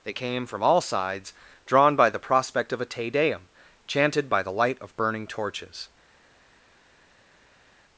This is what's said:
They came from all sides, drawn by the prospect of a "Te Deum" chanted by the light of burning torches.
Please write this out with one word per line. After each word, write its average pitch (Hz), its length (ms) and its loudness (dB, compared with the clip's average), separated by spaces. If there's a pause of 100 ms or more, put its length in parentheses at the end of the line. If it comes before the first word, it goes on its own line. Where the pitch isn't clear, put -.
They 107 100 -8
came 123 340 -6
from 104 160 -8
all 156 180 4
sides, 98 540 -4 (320)
drawn 139 300 6
by 123 140 6
the 104 100 -4
prospect 131 520 0
of 120 80 -4
a 123 60 -4
"Te 117 240 -8
Deum" 120 380 -2 (380)
chanted 143 440 0
by 101 120 2
the 92 100 -6
light 120 280 0
of - 160 -16
burning 110 300 -2
torches. - 640 -10 (2000)